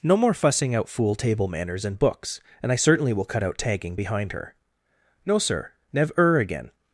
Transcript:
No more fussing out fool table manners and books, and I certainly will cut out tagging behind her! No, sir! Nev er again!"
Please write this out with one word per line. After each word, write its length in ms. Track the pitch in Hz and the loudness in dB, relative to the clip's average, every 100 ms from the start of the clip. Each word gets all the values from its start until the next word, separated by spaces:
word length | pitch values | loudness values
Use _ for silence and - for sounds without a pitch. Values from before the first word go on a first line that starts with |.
No 140 | 156 202 | 4 4
more 160 | 240 | 4
fussing 400 | 190 151 - 135 | 2 2 2 0
out 160 | 113 - | -2 -2
fool 260 | - 110 | 0 0
table 320 | 104 120 110 95 | 2 0 0 -2
manners 380 | 82 87 92 | -2 -6 -4
and 140 | 104 98 | -6 2
books, 420 | 139 - - - _ _ | 0 0 -12 -12 _ _
and 80 | 117 | -2
I 40 | |
certainly 380 | 123 - 160 139 | 2 4 4 2
will 120 | 104 | -2
cut 180 | 95 113 | -2 -2
out 140 | 95 - | -4 -4
tagging 380 | 120 101 85 | -4 -4 -6
behind 380 | 92 98 107 101 | -6 -4 -4 -4
her! 240 | - - _ _ _ _ _ _ _ 185 | -8 -12 _ _ _ _ _ _ _ -2
No, 120 | 208 | 0
sir! 340 | - 87 - _ _ | 0 -4 -6 _ _
Nev 200 | 139 165 - | -2 0 4
er 220 | 170 160 | 4 4
again!" 320 | 95 76 62 _ _ | 0 -6 -10 _ _